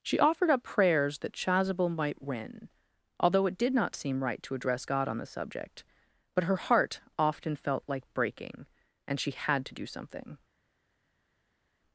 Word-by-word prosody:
She - - 0
offered 325 +4 +5
up 265 -5 +5
prayers 155 -8 +3
that - - -6
Chasuble 185 -1 +1
might 150 -3 -2
win, 130 -5 -8 0.5
although 195 +2 +5
it 185 -1 -1
did 245 +5 +2
not 250 -4 +2
seem 135 -1 -3
right 125 -4 -2
to 135 - -5
address 125 0 -2
God 135 0 0
on 115 - -3
the - - -6
subject, - - -9 0.5
but 180 -1 +2
her 195 - +3
heart 235 +5 +3 0.2
often 155 0 +1
felt 140 -1 -2
like 135 -3 -6
breaking, - - -4 0.4
and 140 0 -2
she 145 - -1
had 140 0 0
to - - -11
do - - -8
something. - - -12
150 Hz, 165 wpm, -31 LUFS, 135-190 Hz, 0.5 s, offered